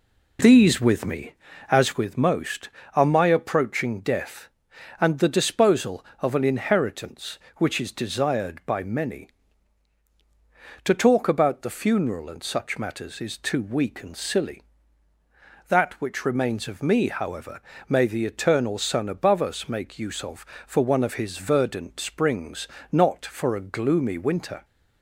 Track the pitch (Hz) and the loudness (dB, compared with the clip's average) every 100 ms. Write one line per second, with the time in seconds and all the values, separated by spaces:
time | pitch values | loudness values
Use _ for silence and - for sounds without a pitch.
0 | _ _ _ - 226 254 190 - 120 101 | _ _ _ 4 10 10 8 6 2 2
1 | 87 78 - _ - - - 135 127 - | -2 -8 -10 _ -20 -20 2 4 4 0
2 | 104 127 160 113 80 - - - - - | -4 0 0 0 -6 -12 -14 -20 -4 2
3 | 143 160 175 165 - 160 120 - 123 104 | 4 4 4 2 2 -2 -2 -4 -6 -4
4 | 101 107 - - - _ _ - - - | -2 -2 -4 -16 -20 _ _ -20 -20 0
5 | 165 143 170 127 - - 220 156 107 90 | 0 2 2 2 -2 2 4 4 -2 -10
6 | - - 135 139 135 131 - 202 117 - | -16 -6 -2 0 0 0 0 0 0 -6
7 | - - - - - _ 160 - 117 - | -16 -14 -16 -16 -20 _ -2 -2 -6 -6
8 | 110 120 143 123 92 82 - 104 95 123 | -6 -2 0 0 -4 -10 -4 -4 -2 -4
9 | 151 71 - _ _ _ _ _ _ _ | -6 -8 -18 _ _ _ _ _ _ _
10 | _ _ _ _ _ _ - - - 180 | _ _ _ _ _ _ -20 -6 -2 4
11 | 240 247 - 160 147 127 120 - 208 226 | 6 4 2 2 2 2 -8 -4 0 0
12 | 139 90 78 85 - 120 - - 104 - | 0 -4 -10 -12 -6 -6 -6 -8 -6 -8
13 | 82 - 113 - - 143 101 131 127 - | -14 -10 -10 -8 -4 -4 -2 -2 -2 -4
14 | 87 85 - 196 156 - _ _ _ _ | -16 -12 -2 -2 -2 -10 _ _ _ _
15 | _ _ _ _ - - _ 180 175 - | _ _ _ _ -20 -20 _ 2 2 -4
16 | 135 - 139 127 123 113 - 98 143 233 | -8 -4 -2 0 -2 -2 -8 -6 0 2
17 | 185 - 90 87 - - - - - 135 | 0 -4 -8 -8 -14 -18 -18 -20 -2 2
18 | 120 110 110 - - 151 117 101 - 123 | 2 0 -4 0 2 2 0 -4 -4 -4
19 | 104 92 190 190 123 - - 113 95 - | -4 0 2 2 0 -6 -8 -8 -8 -10
20 | 107 - 90 82 - - - - 123 135 | -10 -8 -12 -14 -18 -20 -4 0 2 2
21 | 120 - 107 90 95 147 123 98 85 - | 0 -2 -8 -8 0 2 2 -4 -12 -12
22 | - - 156 107 80 - - - - 151 | -12 -2 -2 -2 -8 -14 -16 -18 -2 4
23 | 175 - - - 135 104 95 113 120 165 | 4 2 -16 -4 -2 -2 -6 -4 0 0
24 | 123 87 110 170 - - _ _ _ _ | 0 -2 -2 -4 -6 -14 _ _ _ _